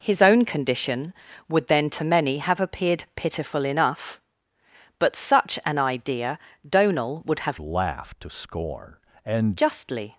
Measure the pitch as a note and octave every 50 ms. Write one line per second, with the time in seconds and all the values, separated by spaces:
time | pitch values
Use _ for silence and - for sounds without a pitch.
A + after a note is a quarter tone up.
0 | - - G3+ F3+ G3+ F#3+ A3 A#3+ A#3+ - - D3 C3+ C3 B2 - - C#3+ B2 B2
1 | C#3+ E3+ - - - - - - _ - D#3+ D#3+ D#3 - D#3 D3 D3 D3+ - -
2 | D#3 D#3+ E3+ E3+ D#3 C3+ C3+ D3 - F#3 F3+ F3+ F#3+ F3+ - - F#3 F3 F3 E3
3 | - _ _ - - E3 - - D3 - - D3 C#3 C#3 C#3 D#3 D#3 B2+ C#3+ -
4 | - - - _ _ _ _ _ _ _ _ _ _ _ _ - - _ _ _
5 | F3 - - - - - C4+ - - - - - - D#3+ D3+ C#3+ C3+ C3 B2+ B2
6 | _ - C3 A#2+ A#2+ B2 D3 - - - - _ _ C#3+ - F#3+ G#3 G#3 F#3 C#3
7 | A#2 A#2+ D3 E3 - - D#3 - - D3+ - - D2+ D2+ E2 F2+ F#2 E2+ C#2+ B2
8 | A#2+ - - _ - - - - - - - F2 E2+ D#2+ - G2 - - - _
9 | _ _ _ _ _ G#2+ A2 A2+ A2 A2 F#2+ - D4+ D4+ - - - - C3 A2+
10 | G#2 G#2 -